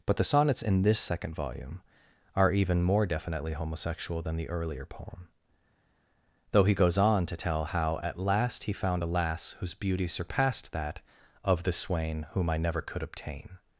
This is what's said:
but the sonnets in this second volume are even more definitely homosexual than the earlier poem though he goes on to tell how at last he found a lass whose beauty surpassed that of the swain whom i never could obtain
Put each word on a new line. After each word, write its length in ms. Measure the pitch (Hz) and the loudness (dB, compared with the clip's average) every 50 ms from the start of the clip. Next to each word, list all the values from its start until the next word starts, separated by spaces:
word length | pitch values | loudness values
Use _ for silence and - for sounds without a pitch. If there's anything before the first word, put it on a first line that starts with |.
| _ | _
but 120 | - 98 | 0 0
the 60 | - - | 2 2
sonnets 380 | - - 143 151 151 123 - | 4 4 4 4 4 2 0
in 200 | - 107 98 95 | 2 2 2 4
this 180 | 95 104 110 - | 4 4 4 2
second 360 | - - 87 - - 82 80 | 2 -2 -2 -4 -4 -8 -6
volume 460 | 80 76 64 65 69 65 67 76 90 - _ _ _ _ _ _ _ _ _ _ | -6 -6 -6 -6 -8 -10 -10 -12 -12 -14 _ _ _ _ _ _ _ _ _ _
are 160 | 98 95 90 | 2 4 4
even 320 | 90 101 98 87 90 87 87 | 4 4 2 4 4 2 4
more 220 | 90 98 107 107 | 4 2 2 2
definitely 480 | 87 82 78 - 85 82 76 73 80 78 | 0 -2 -4 -4 -4 -6 -4 -4 -4 -4
homosexual 680 | 80 80 80 80 - - 85 82 - - - 85 82 | -4 -4 -4 -4 -4 -4 -4 -4 -6 -6 -6 -6 -4
than 160 | 85 82 80 | -2 -2 -2
the 120 | 82 80 - | -2 -4 -4
earlier 360 | 85 85 82 82 76 64 - | -4 -4 -4 -4 -6 -8 -10
poem 440 | - - - - - - - 87 - _ _ _ _ _ _ _ _ _ _ _ _ _ _ _ _ _ _ _ _ _ _ _ _ | -10 -12 -12 -12 -12 -12 -14 -16 -20 _ _ _ _ _ _ _ _ _ _ _ _ _ _ _ _ _ _ _ _ _ _ _ _
though 140 | - 107 92 | 4 6 6
he 100 | 101 101 | 6 6
goes 240 | 95 95 90 85 98 | 6 4 4 6 4
on 260 | 98 110 110 98 87 | 4 4 4 2 0
to 100 | - 87 | -2 -4
tell 300 | - - 87 80 78 78 | -4 -2 -2 -2 -2 -2
how 340 | - - 87 80 78 80 - - | -2 -2 0 0 0 -2 -2 -4
at 160 | 85 - - | -6 -6 -2
last 460 | 95 98 98 107 120 120 - - - | 0 0 2 2 0 0 -2 -4 -4
he 80 | - 98 | -4 -4
found 300 | - - 92 90 87 | -2 0 0 0 0
a 60 | 85 | 0
lass 500 | 85 87 87 85 82 82 82 - - - - | 0 0 0 0 0 -2 -4 -6 -10 -6 -6
whose 160 | 95 87 - | -8 -8 -6
beauty 320 | _ 101 95 92 90 92 | _ -2 0 0 0 0
surpassed 680 | 85 - - 85 - - - 135 135 - - - - | 0 -2 -2 -4 -4 0 0 0 2 0 -4 -8 -6
that 280 | - 82 76 76 - - _ _ _ - - _ _ _ - | -6 -6 -4 -6 -8 -10 _ _ _ -20 -20 _ _ _ 2
of 200 | 98 92 85 82 | 2 2 2 2
the 80 | 92 | 0
swain 540 | 85 - - - 90 82 80 80 78 78 78 - | 0 0 0 0 0 0 0 -2 -2 -4 -6 -4
whom 160 | - 95 87 85 | -2 0 0 2
i 80 | 80 | 0
never 240 | 80 82 85 80 80 | 2 0 0 0 -2
could 220 | - - - 71 | -4 -4 -6 -6
obtain 560 | 67 - - - - 78 71 69 - - 95 - _ _ _ | -8 -8 -10 -10 -10 -10 -10 -10 -14 -16 -20 -20 _ _ _